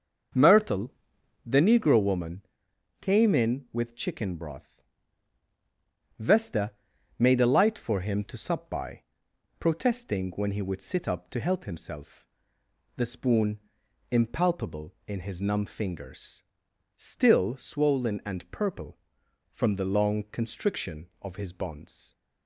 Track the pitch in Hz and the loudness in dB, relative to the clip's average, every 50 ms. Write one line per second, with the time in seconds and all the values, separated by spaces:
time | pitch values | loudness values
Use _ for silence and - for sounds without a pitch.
0 | _ _ _ _ _ _ _ 123 135 165 202 214 - - 104 95 107 131 _ _ | _ _ _ _ _ _ _ 6 6 8 8 6 4 2 -4 -4 -4 -8 _ _
1 | _ _ _ _ _ _ _ _ _ 117 120 139 165 202 233 233 233 156 127 110 | _ _ _ _ _ _ _ _ _ 2 2 4 6 6 4 4 4 4 4 4
2 | 98 101 95 90 85 85 85 95 _ _ _ _ _ _ _ _ _ _ _ _ | 4 2 0 0 -2 -6 -8 -12 _ _ _ _ _ _ _ _ _ _ _ _
3 | - - 196 214 233 214 180 131 113 113 120 143 - _ - 117 120 - - - | -2 0 2 4 4 4 4 4 2 2 0 -2 -6 _ -4 -4 -4 -4 -6 -6
4 | - 175 160 - 110 95 90 78 82 76 67 69 - - _ _ _ _ _ _ | -6 -6 -4 -4 -4 -4 -4 -6 -6 -10 -10 -12 -16 -20 _ _ _ _ _ _
5 | _ _ _ _ _ _ _ _ _ _ _ _ _ _ _ _ _ _ _ _ | _ _ _ _ _ _ _ _ _ _ _ _ _ _ _ _ _ _ _ _
6 | _ _ _ - 110 131 202 226 - - - 107 101 110 _ _ _ _ _ _ | _ _ _ -8 2 2 4 4 2 -2 -2 -2 -2 -2 _ _ _ _ _ _
7 | _ _ _ - 117 127 131 123 123 120 131 160 202 220 220 - - - 104 95 | _ _ _ 2 4 4 6 6 4 4 4 4 4 2 0 -4 -4 -4 -2 -2
8 | 90 104 101 101 101 - - - - - - - - _ 85 71 65 65 - - | -2 -2 -2 -2 -2 -4 -6 -6 -4 -4 -4 -4 -4 _ -6 -6 -6 -8 -12 -16
9 | _ _ _ _ _ _ _ _ _ _ _ _ - 165 160 - - 254 233 - | _ _ _ _ _ _ _ _ _ _ _ _ -2 -2 -2 0 -2 -2 0 -2
10 | - - 107 95 95 92 90 - 104 104 101 104 98 92 95 - - - - 175 | -4 -2 -2 -2 -2 -4 -4 -2 -4 -2 -2 -2 -2 -4 -4 -4 -4 -4 -4 -2
11 | - 110 90 85 _ _ - 117 104 170 185 185 - 104 90 - - - 80 73 | -2 -2 -4 -4 _ _ -8 -4 -2 -2 -2 -2 -4 -8 -8 -6 -6 -8 -8 -10
12 | 73 - - - _ _ _ _ _ _ _ _ _ _ _ _ _ _ _ - | -10 -16 -20 -20 _ _ _ _ _ _ _ _ _ _ _ _ _ _ _ -2
13 | 120 113 - - - 127 117 113 107 104 107 104 _ _ _ _ _ _ _ _ | -2 -2 -2 -2 0 2 2 4 2 0 -2 -6 _ _ _ _ _ _ _ _
14 | _ _ 123 120 117 - - - 180 180 170 - 113 85 - 76 78 78 _ _ | _ _ 2 2 2 0 0 0 2 2 2 0 -6 -6 -6 -10 -12 -12 _ _
15 | _ - 104 95 82 101 92 87 98 101 104 104 101 - - - 110 95 90 - | _ -6 -6 -6 -4 -6 -6 -4 -2 0 0 0 -2 -4 -4 -4 -4 -4 -4 -6
16 | 76 65 76 - - - - - _ _ _ _ _ _ _ _ _ _ _ _ | -10 -14 -10 -10 -8 -8 -10 -12 _ _ _ _ _ _ _ _ _ _ _ _
17 | - - - _ 240 247 185 101 92 101 131 - - - - 143 147 147 139 131 | -6 -6 0 _ 6 6 6 6 4 0 -4 -4 -6 -6 -2 0 0 2 2 0
18 | 123 113 104 101 - 104 95 90 - _ - - 214 196 - - 80 87 - _ | 0 -2 -2 -2 -4 -6 -6 -6 -8 _ -6 -4 -4 -4 -4 -6 -12 -12 -14 _
19 | _ _ _ _ _ _ _ _ _ _ _ - 131 107 101 95 95 95 98 104 | _ _ _ _ _ _ _ _ _ _ _ 0 0 0 2 0 -2 0 2 2
20 | 104 104 104 107 104 _ - - 117 - - - - - - - - 95 80 76 | 2 2 0 -2 -4 _ -6 -4 -4 -4 -4 -2 -2 -2 -2 -2 -8 -8 -8 -10
21 | 80 _ _ _ - 98 87 - 101 92 92 _ 95 85 76 76 80 - - - | -12 _ _ _ -10 -10 -8 -6 -8 -8 -6 _ -8 -8 -6 -10 -14 -14 -14 -12
22 | - - _ _ _ _ _ _ _ | -14 -14 _ _ _ _ _ _ _